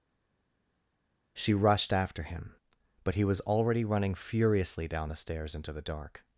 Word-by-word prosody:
She 110 - +3
rushed 105 0 +5
after 95 -3 0
him 80 +1 -11 0.5
but 95 - -1
he 105 - +1
was 100 -1 +2
already 115 +2 +2
running 100 -3 0
furiously 100 -7 +1
down 80 -2 -5
the 80 - -8
stairs 80 -1 -5
into 75 0 -9
the 75 - -9
dark. 75 0 -10
95 Hz, 150 wpm, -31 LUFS, 80-105 Hz, 0.5 s, rushed